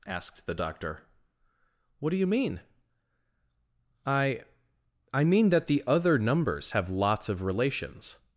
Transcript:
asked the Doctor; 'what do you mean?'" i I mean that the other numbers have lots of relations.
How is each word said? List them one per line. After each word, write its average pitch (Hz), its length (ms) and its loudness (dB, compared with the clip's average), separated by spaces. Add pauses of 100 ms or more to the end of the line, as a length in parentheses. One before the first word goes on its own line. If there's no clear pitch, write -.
asked - 400 -12
the 85 100 -6
Doctor; 80 520 -8 (920)
'what 151 100 -4
do 170 60 -2
you 190 100 0
mean?'" 196 360 -2 (1400)
i 139 380 0 (720)
I 139 100 2
mean 196 260 6
that 170 180 4
the 143 180 2
other 170 320 4
numbers 113 540 0
have 92 200 -2
lots 98 400 0
of 95 140 -4
relations. - 760 -4 (180)